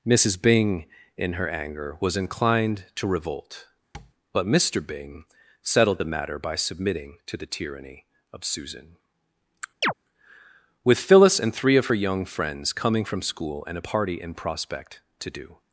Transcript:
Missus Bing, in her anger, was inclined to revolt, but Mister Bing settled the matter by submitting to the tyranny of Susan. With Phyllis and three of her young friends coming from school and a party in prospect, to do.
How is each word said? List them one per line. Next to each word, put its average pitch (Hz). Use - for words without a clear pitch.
Missus 113
Bing, 107
in 92
her 90
anger, 76
was 92
inclined 110
to -
revolt, 82
but 95
Mister 117
Bing 73
settled 104
the 80
matter 73
by 78
submitting 80
to -
the 78
tyranny 69
of -
Susan. 73
With 123
Phyllis 190
and 113
three 135
of 127
her 123
young 95
friends 73
coming 110
from 98
school 76
and 87
a 82
party 92
in 85
prospect, -
to -
do. 71